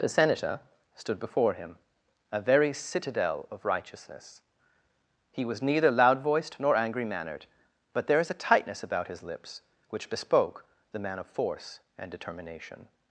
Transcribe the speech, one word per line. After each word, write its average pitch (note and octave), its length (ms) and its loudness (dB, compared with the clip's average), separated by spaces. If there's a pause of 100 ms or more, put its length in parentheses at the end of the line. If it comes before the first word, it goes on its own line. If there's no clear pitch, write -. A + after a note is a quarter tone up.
The D3+ 80 0
Senator A2 520 2 (340)
stood G#2 240 -6
before A2+ 340 2
him, F2 220 -10 (560)
a G#2 100 -2
very C#3 320 4
citadel F2+ 760 -4
of - 140 -14
righteousness. - 760 -6 (880)
He C3 160 -4
was A2+ 160 -4
neither D3 300 4
loud B2+ 300 6
voiced D3+ 380 -2
nor C#3+ 160 2
angry A2+ 300 -2
mannered, E2 400 -6 (480)
but A#2+ 140 -2
there D3 120 6
is E3+ 120 -2
a - 20 -6
tightness - 480 2
about F#2 280 -4
his F2+ 120 -12
lips - 400 -10 (300)
which - 180 -8
bespoke A2 560 2 (260)
the A2 60 -10
man G2 220 -6
of F2+ 80 -10
force - 540 -6 (180)
and F#2+ 100 -10
determination. E2+ 760 -12 (240)